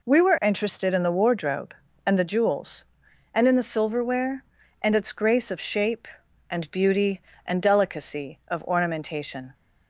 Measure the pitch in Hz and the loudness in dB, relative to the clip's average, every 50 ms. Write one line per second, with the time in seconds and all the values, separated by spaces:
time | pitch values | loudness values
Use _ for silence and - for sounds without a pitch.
0 | _ 233 269 320 359 381 359 - - 208 196 - 214 202 - - 196 185 180 185 | _ 4 4 4 6 4 2 2 2 0 0 0 -2 -4 -2 -2 0 0 0 2
1 | 175 175 175 180 208 240 247 202 - 147 135 - 127 - - _ _ _ _ _ | 0 0 2 2 2 2 2 0 -2 -4 -4 -4 -6 -12 -18 _ _ _ _ _
2 | _ 196 196 185 180 170 196 226 233 190 143 - - - - - - _ _ _ | _ 0 2 2 0 0 0 0 0 0 0 -2 -6 -12 -16 -16 -18 _ _ _
3 | _ _ _ _ _ _ - 220 240 254 262 254 233 - - 220 214 220 220 240 | _ _ _ _ _ _ 0 2 4 4 4 2 0 0 -2 -2 -2 0 -2 -4
4 | 240 240 247 254 254 262 269 262 _ _ _ _ _ _ _ _ - 214 214 214 | -2 -2 -2 -2 -2 -4 -6 -8 _ _ _ _ _ _ _ _ 0 2 2 2
5 | 202 - - - 208 220 233 247 226 - 185 156 - - - 208 202 220 233 - | 0 -2 -6 0 2 2 2 2 0 -4 -6 -6 -6 -4 -2 0 0 0 -2 -6
6 | - - - - _ _ _ _ _ _ 175 175 160 - - 185 190 196 190 202 | -10 -20 -20 -20 _ _ _ _ _ _ -6 -6 -6 -6 -2 2 2 2 4 2
7 | 202 202 190 - _ _ - - _ - 180 180 175 202 202 208 196 185 - 156 | 2 0 -2 -4 _ _ -20 -16 _ -4 -4 0 4 4 4 4 4 0 -2 -8
8 | - - - 147 143 135 156 _ _ _ 180 - - - 180 175 175 170 165 156 | -8 -6 -6 -8 -10 -10 -14 _ _ _ -8 -8 -4 -2 -2 0 0 -2 -4 -6
9 | 151 - 165 147 147 - - 135 131 131 - _ _ _ _ _ _ | -6 -6 -6 -6 -8 -8 -10 -12 -14 -14 -20 _ _ _ _ _ _